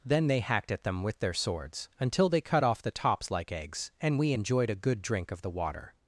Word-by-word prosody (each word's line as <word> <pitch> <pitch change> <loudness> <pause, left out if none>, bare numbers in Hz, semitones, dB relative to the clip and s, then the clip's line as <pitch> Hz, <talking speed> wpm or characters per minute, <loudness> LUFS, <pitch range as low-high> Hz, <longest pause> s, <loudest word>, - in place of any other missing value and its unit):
Then 150 +4 +3
they 135 -2 +4
hacked 110 - 0
at - - -3
them 90 0 -2
with 105 +1 -3
their 90 - -1
swords 85 - -3
until 185 +9 +4
they 165 -2 +3
cut 155 -1 +3
off 115 -3 +3
the - - -3
tops - - 0
like - - -4
eggs, - - -6
and 150 -3 +2
we 150 0 +3
enjoyed 125 0 +2
a 110 - -1
good 110 +3 -1
drink 95 -1 -3
of 95 -3 -8
the 95 - -5
water. 90 0 -5
125 Hz, 245 wpm, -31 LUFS, 100-145 Hz, -, they